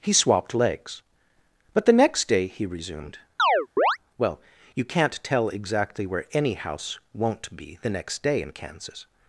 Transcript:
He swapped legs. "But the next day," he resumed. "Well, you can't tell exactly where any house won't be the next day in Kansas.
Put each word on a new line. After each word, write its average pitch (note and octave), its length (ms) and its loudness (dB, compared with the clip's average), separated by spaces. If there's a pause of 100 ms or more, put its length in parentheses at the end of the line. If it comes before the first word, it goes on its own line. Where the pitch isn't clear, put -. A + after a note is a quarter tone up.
He G#3 120 0
swapped G#2 400 4
legs. A#2 500 -2 (680)
"But G#3+ 120 2
the A#3 80 8
next C4 340 4
day," F#2+ 200 2
he - 180 -6
resumed. E2 540 -10 (1000)
"Well, G2 220 -2 (360)
you C3 80 -2
can't D#3 400 0
tell A#2 260 0
exactly G2+ 560 -4
where F2+ 260 -4
any D3 220 0
house - 460 -10 (140)
won't A2 420 -4
be D2+ 260 -16
the A2+ 80 -4
next F#2 320 -6
day C#3 200 0
in C2+ 120 -10
Kansas. - 540 -16 (220)